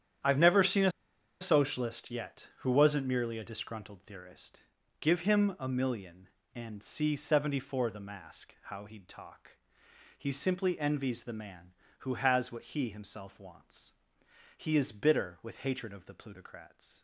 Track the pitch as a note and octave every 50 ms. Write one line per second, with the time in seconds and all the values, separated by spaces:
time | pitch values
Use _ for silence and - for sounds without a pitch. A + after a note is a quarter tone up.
0 | _ _ _ _ - C#3 C#3 C3+ E3 F3 F3 G3+ F3+ - - G3+ G3 F#3+ - _
1 | _ _ _ _ _ _ _ _ - - E3 D3 C#3+ C#3+ - B2+ B2 A#2 - -
2 | - - A#2+ A#2 G2+ F2 _ - - - _ _ - C3 B2 C#3 D3 D3+ C#3 D3
3 | C3+ B2+ B2+ B2+ A#2+ A#2 A2+ A2 G#2+ - A2+ - - - A#2 A2 G2 - G#2 F#2
4 | _ - G2+ F#2 F2+ F#2 F2+ - - - - - _ _ _ _ _ _ _ _
5 | - D3+ F3 E3+ - G3 G#3+ G#3 G#3 G3+ - - C3 C3 C3 B2+ C3 C3 B2 G#2+
6 | F#2+ F2 E2+ F#2 F#2+ - _ _ _ _ _ A#2+ A#2 A2+ G#2+ G2+ - - - -
7 | D3+ D3+ D3+ C#3 - - D#3 D3 C#3 D3 C#3 C3+ - - - C3 B2 A2+ F#2+ G#2
8 | G2+ G2 G2+ F#2+ E2 D#2+ - - - - - _ _ - G2+ G2 G#2 G#2 A2 G#2+
9 | F2+ - - - F#2+ E2+ F2 _ _ - - _ _ _ _ _ _ - - -
10 | - - - _ - C#3 C3+ - - F#3+ F#3 F3+ G3 F#3 F3 - D3+ D3 D3+ C#3+
11 | C3+ C3 A#2+ A2+ - B2 A2 A2 G#2+ G2+ F#2 F2 F2+ F2+ _ _ _ _ _ _
12 | - C3 B2 G#2+ C3+ C3 B2+ B2+ B2 - A#2+ A2+ - - - D3+ C3 A2+ G2 G#2
13 | G2+ - - G#2+ G2 F#2+ - - G2+ F#2 E2 D#2+ _ _ - - - - _ _
14 | _ _ _ _ _ _ _ - - - - _ - D#3 D#3 D3+ C#3 - - G2+
15 | - D3+ D3+ B2 G2+ F2+ F2 - - A2+ - - - C3+ C3 - - G#2 G2+ F#2+
16 | E2 - F#2+ - - A2 G2+ F#2 F2 - - F2 E2 D#2 - _ - - - -